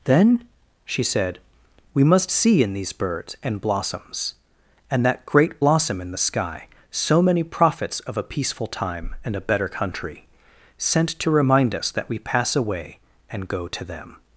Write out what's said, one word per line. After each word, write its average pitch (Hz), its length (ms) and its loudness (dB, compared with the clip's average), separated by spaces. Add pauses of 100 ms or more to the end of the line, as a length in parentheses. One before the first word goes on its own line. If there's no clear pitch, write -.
'Then,' 208 420 4 (360)
she - 200 -4
said, 92 360 -2 (540)
'we 139 100 4
must 180 280 4
see 208 320 4
in 98 100 -2
these 98 200 -8
birds 87 500 -6
and 107 180 -4
blossoms, - 720 -6 (540)
and 123 160 0
that - 200 0
great - 360 2
blossom 143 420 2
in 90 120 -8
the 90 60 -8
sky, - 500 -6 (220)
so - 320 2
many 180 200 4
prophets - 580 0
of 113 160 -8
a 107 60 -2
peaceful - 440 -6
time 85 480 -6 (100)
and 113 100 -4
a 98 60 -4
better 101 280 0
country, - 580 -6 (520)
sent 165 300 0 (100)
to - 120 0
remind 135 440 4
us - 160 -6
that - 180 -6
we 113 100 -6
pass - 360 -2
away 104 460 -4 (300)
and 95 180 -8
go 90 200 -4
to - 160 -10
them.' 85 340 -14 (180)